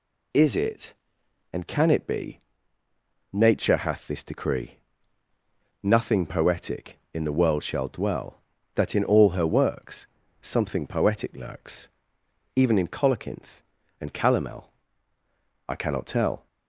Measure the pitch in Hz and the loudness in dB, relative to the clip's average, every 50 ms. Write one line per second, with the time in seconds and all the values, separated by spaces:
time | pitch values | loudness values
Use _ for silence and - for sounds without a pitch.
0 | _ _ _ _ _ _ - 143 160 147 - 85 73 65 - - - - - _ | _ _ _ _ _ _ 2 4 4 4 4 0 -2 -2 -4 -6 -12 -12 -12 _
1 | _ _ _ _ _ _ _ _ _ _ - 90 87 - - 123 156 165 143 - | _ _ _ _ _ _ _ _ _ _ -8 -6 -6 -4 0 0 2 4 2 2
2 | - - 65 53 50 52 - _ _ _ _ _ _ _ _ _ _ _ _ _ | 0 -4 -4 -4 -6 -10 -14 _ _ _ _ _ _ _ _ _ _ _ _ _
3 | _ _ _ _ _ _ - 101 110 113 107 - - - 87 78 - 80 73 - | _ _ _ _ _ _ 0 4 4 4 4 4 2 2 2 2 0 -4 -4 -6
4 | - - 73 - - - 78 - - 78 69 64 57 - - _ _ _ _ _ | -6 -8 -8 -8 -6 -10 -10 -6 -4 -2 -2 -2 -4 -8 -16 _ _ _ _ _
5 | _ _ _ _ _ _ _ _ _ _ _ _ _ _ _ _ - 98 110 117 | _ _ _ _ _ _ _ _ _ _ _ _ _ _ _ _ 0 2 2 2
6 | 117 - 113 95 85 - - 85 80 87 85 82 - - - - _ - - _ | 2 0 0 0 0 -2 0 0 2 2 0 0 -4 -6 -6 -8 _ -18 -20 _
7 | _ _ - 82 78 76 73 78 87 80 78 76 - - - 71 67 69 - - | _ _ -6 -4 -4 -2 2 2 2 2 2 0 -2 -4 -4 -4 -4 -4 -4 -4
8 | 95 104 92 67 52 50 - _ _ _ _ _ _ _ _ - 95 - - 104 | -2 -2 -2 -4 -6 -10 -16 _ _ _ _ _ _ _ _ -2 -2 0 0 -2
9 | - - 104 107 107 98 85 92 82 80 95 131 139 98 62 - - - - - | 2 4 6 6 6 6 4 2 0 2 2 2 2 0 -2 -6 -16 -14 -14 -14
10 | - _ _ _ _ _ _ _ - - - 120 107 - - 90 73 - - 82 | -14 _ _ _ _ _ _ _ -4 0 0 0 0 0 -2 -4 -4 -2 -2 2
11 | 85 104 107 - - - - 65 62 - - - _ - - - - _ _ _ | 2 2 2 0 -6 -8 -8 -12 -12 -12 -14 -14 _ -12 -12 -12 -12 _ _ _
12 | _ _ _ _ _ _ _ _ _ _ _ 131 131 117 113 98 90 - - - | _ _ _ _ _ _ _ _ _ _ _ 2 4 4 4 2 2 0 -2 0
13 | - 135 131 - - - 55 - - - - - _ _ _ _ _ _ _ _ | 0 0 0 0 -6 -10 -10 -10 -14 -20 -20 -20 _ _ _ _ _ _ _ _
14 | - 73 - - - 123 131 98 73 60 55 55 - _ _ _ _ _ _ _ | -10 -10 -6 0 2 2 2 2 -2 -6 -8 -12 -16 _ _ _ _ _ _ _
15 | _ _ _ _ _ _ _ _ _ _ _ _ _ - 67 - - 76 71 65 | _ _ _ _ _ _ _ _ _ _ _ _ _ -8 -8 -4 -2 -2 -2 -2
16 | - - - 120 110 80 52 - _ _ _ _ _ | -6 -4 -2 0 0 0 -2 -4 _ _ _ _ _